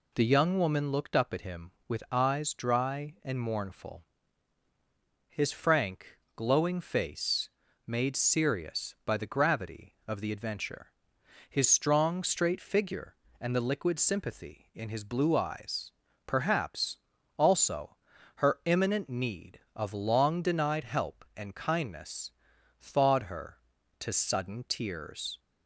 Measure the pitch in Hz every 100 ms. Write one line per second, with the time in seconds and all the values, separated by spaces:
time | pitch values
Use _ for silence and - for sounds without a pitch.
0 | _ - 117 139 165 190 165 147 143 139
1 | - 143 127 92 95 85 82 _ _ 113
2 | - 127 131 143 151 - 123 120 131 139
3 | 151 - 135 131 117 110 98 - - 90
4 | _ _ _ _ _ _ _ _ _ _
5 | _ _ _ - 147 - - 156 101 95
6 | - - _ - 113 143 170 180 - 120
7 | 80 76 - - - _ _ _ - 117
8 | 135 135 - 160 156 101 78 - - -
9 | - 107 107 135 151 139 92 73 - _
10 | - 104 104 104 110 104 - - - _
11 | _ _ _ - - 143 131 - - 147
12 | 160 180 180 - 170 185 - 208 202 -
13 | - _ _ _ 123 123 120 139 175 170
14 | - 202 120 - 76 - _ - 110 110
15 | 104 120 151 147 87 - - - - _
16 | _ _ - 131 151 185 87 - - -
17 | _ _ _ - 156 190 - 80 71 _
18 | _ - - - 143 - 170 175 190 208
19 | - 123 127 87 90 - _ - 107 101
20 | 104 120 147 170 175 170 151 156 127 139
21 | 80 - - - 101 - - 170 127 76
22 | - - - _ _ _ _ _ - 143
23 | 135 135 98 82 - _ _ _ _ _
24 | - - - 98 92 107 127 - 110 85
25 | 73 - - - _ _